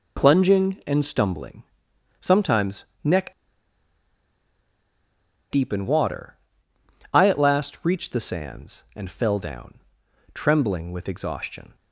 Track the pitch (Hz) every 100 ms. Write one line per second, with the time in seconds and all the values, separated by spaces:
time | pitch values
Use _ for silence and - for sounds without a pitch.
0 | _ - 139 175 180 196 190 190 - 147
1 | 143 - 101 82 60 - - _ _ _
2 | _ _ - 196 202 110 101 95 - _
3 | 143 185 - _ _ _ _ _ _ _
4 | _ _ _ _ _ _ _ _ _ _
5 | _ _ _ _ _ 143 127 101 98 156
6 | 113 50 - _ _ _ _ _ _ _
7 | - 147 202 170 143 143 143 - 165 185
8 | - 120 - 87 73 55 71 - _ -
9 | 95 - 113 104 92 62 - - _ _
10 | _ _ _ - - 156 117 87 85 90
11 | 92 90 85 71 - - 50 _ _